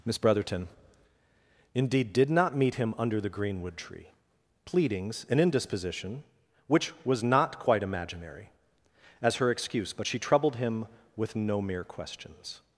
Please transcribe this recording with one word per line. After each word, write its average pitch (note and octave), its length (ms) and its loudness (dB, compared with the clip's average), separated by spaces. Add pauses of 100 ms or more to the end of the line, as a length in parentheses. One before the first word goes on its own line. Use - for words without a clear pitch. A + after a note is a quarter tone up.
Miss A2+ 140 -2
Brotherton, G2+ 500 2 (1080)
indeed, B2+ 360 2
did C3 180 4
not E3 260 2
meet C3 200 2
him A2+ 220 0
under A2+ 240 0
the G2+ 80 -4
greenwood F#2 480 -4
tree, - 320 -16 (560)
pleadings A2 640 -2
an B2 100 4
indisposition, A2+ 840 0 (440)
which D#3+ 260 2 (120)
was B2 180 2
not C3+ 360 4
quite G#2+ 240 4
imaginary, F2 680 -8 (720)
as A#2 140 2
her B2 160 2
excuse, A2 420 -4
but - 140 -6
she - 140 -4
troubled C#3+ 380 2
him A2+ 300 -4 (300)
with G#2+ 180 -4
no G#2+ 260 0
mere F#2+ 220 -4
questions. - 800 -14 (160)